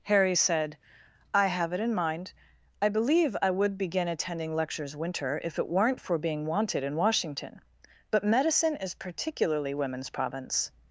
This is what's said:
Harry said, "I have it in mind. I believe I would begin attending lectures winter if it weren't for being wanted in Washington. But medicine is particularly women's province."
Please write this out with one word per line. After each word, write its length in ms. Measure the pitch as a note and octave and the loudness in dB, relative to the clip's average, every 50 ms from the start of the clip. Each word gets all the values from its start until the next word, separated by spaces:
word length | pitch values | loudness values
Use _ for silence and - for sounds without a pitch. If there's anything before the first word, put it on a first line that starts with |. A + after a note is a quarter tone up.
| _ | _
Harry 280 | - G#3 G3+ F#3+ F#3 F3+ | 4 4 4 6 4 4
said, 420 | E3+ - - E3+ D#3 D#3 D3+ D3+ _ _ - - - - - _ _ _ _ | 2 2 2 2 2 0 -2 -4 _ _ -20 -20 -20 -20 -20 _ _ _ _
"I 140 | - G3+ G3+ | 2 4 4
have 280 | F#3+ F3 F3+ E3+ E3 F3 | 4 2 0 0 0 0
it 60 | F#3 | -2
in 140 | A3 A#3+ A3+ | 0 0 0
mind. 400 | F#3 E3+ D#3+ D#3+ E3 F#3 - - - - - - _ _ _ _ _ | 2 0 0 0 -2 -6 -12 -14 -20 -20 -20 -20 _ _ _ _ _
I 80 | G#3 G#3+ | 0 2
believe 480 | G3+ A3 A3+ B3 D#4 F4 E4+ C4+ G3+ - | 2 2 2 4 4 4 4 2 2 0
I 80 | - F#3+ | 0 2
would 280 | F3+ F#3+ G3+ G3+ G3 | 2 2 2 0 0
begin 300 | F#3+ G3 E3+ E3+ F#3 F3 | -2 -4 0 0 0 0
attending 480 | F3 E3+ D#3+ - F3+ F3 E3 D#3+ D#3+ D#3+ | 0 -2 -4 -4 -6 -4 -4 -4 -2 0
lectures 400 | D#3+ D#3+ D#3 - - D3 C#3 D3 | 0 0 -2 -4 -6 -6 -8 -6
winter 460 | D3 D#3+ F3 F3 - D3 B2+ C#3+ D#3 - | -4 -4 -4 -4 -2 -2 -2 -2 -2 -4
if 160 | E3 - - | -4 -2 -2
it 80 | D#3 | -2
weren't 320 | - E3 F#3 G#3+ B3+ C4 | 0 2 2 2 2 0
for 220 | - - - F3 D#3 | -2 -2 -2 -2 0
being 260 | D3+ E3 D#3 D3+ D3+ | 0 -2 -2 -2 -2
wanted 380 | D#3 D#3+ G3 A3+ G3+ - D3 C3 | -2 0 0 0 0 -2 -2 -2
in 120 | C#3 D3 | -2 0
Washington. 640 | D#3 F3+ G#3 F3+ - - - C#3+ - - - - - - _ _ _ - _ - - _ _ | 2 2 2 2 0 -2 -4 -8 -8 -10 -12 -14 -18 -20 _ _ _ -20 _ -20 -20 _ _
But 120 | - G#3 - | 0 2 2
medicine 540 | G#3 G#3+ B3 C#4+ D#4+ C#4+ - - D#4+ D4+ | 4 2 4 4 2 2 2 2 0 0
is 160 | - F#3+ F3+ - | -2 -6 -8 -8
particularly 800 | _ - F#3 E3+ - - D#4+ - - A3 E3 D#3 D3+ C#3+ C#3 C#3 | _ -10 -10 -8 -6 -6 -6 0 0 0 2 2 0 0 -2 -2
women's 380 | C#3+ C#3+ C3 C3 C3 C3 - | -2 -2 -2 -2 -6 -8 -8
province." 600 | - C3 C3 B2+ B2+ C3+ C3 - - - - - _ - _ _ | -4 -4 -4 -2 -4 -6 -6 -4 -4 -4 -4 -6 _ -20 _ _